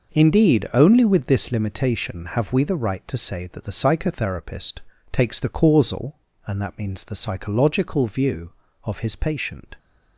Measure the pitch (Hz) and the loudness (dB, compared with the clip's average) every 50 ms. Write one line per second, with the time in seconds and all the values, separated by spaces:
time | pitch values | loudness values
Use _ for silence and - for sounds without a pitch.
0 | _ _ - 151 156 156 147 208 226 185 127 104 - - - 120 147 185 233 247 | _ _ 2 4 4 6 6 4 4 4 4 2 0 0 4 6 6 8 8 6
1 | 247 208 196 170 - - 139 - - - 123 113 107 107 - - 135 131 117 - | 4 4 2 0 2 2 2 2 2 0 0 -2 -2 -4 -4 -2 -2 -2 -2 -4
2 | - - - 85 85 - - 120 107 - 127 131 143 151 190 151 117 101 95 - | -6 -8 -10 -12 -12 -6 -4 -4 -4 0 0 -2 0 0 -2 -2 -2 -4 -4 -6
3 | _ - - 123 - - - 90 90 87 - - - 107 - - - 135 160 160 | _ -4 0 0 0 0 0 -4 -10 -10 -14 -12 -6 -2 0 2 2 2 2 0
4 | - 185 - - 117 98 92 85 - - - 90 - - - - - - _ _ | -2 -6 -4 -2 -4 -4 -4 -6 -8 -12 -8 -6 -6 -6 -6 -10 -18 -20 _ _
5 | _ - - - 127 117 - - - 120 - - 170 156 151 156 135 - 95 - | _ -4 0 0 0 0 0 -2 -2 -4 0 2 4 4 6 6 4 4 0 -2
6 | - 147 - _ _ _ _ _ _ - 101 98 104 92 _ - 107 98 95 - | -10 -12 -14 _ _ _ _ _ _ -6 -6 -4 -6 -6 _ -8 -8 -8 -6 -8
7 | - - 101 - - 110 95 - - 104 101 117 135 151 - 214 185 - - 151 | -8 -2 0 0 0 0 -4 -6 -6 -4 0 2 2 2 0 -2 -4 -2 -2 -2
8 | 127 107 - 127 135 135 95 80 85 85 _ _ _ _ _ _ _ 113 101 - | -2 -2 -2 -2 -2 -2 -2 -6 -10 -14 _ _ _ _ _ _ _ -8 -6 -4
9 | - 110 - - - 156 156 139 - - - 69 - _ - _ _ _ _ _ | -2 -4 -2 -2 -2 -4 -4 -6 -8 -10 -10 -14 -18 _ -20 _ _ _ _ _
10 | _ _ _ | _ _ _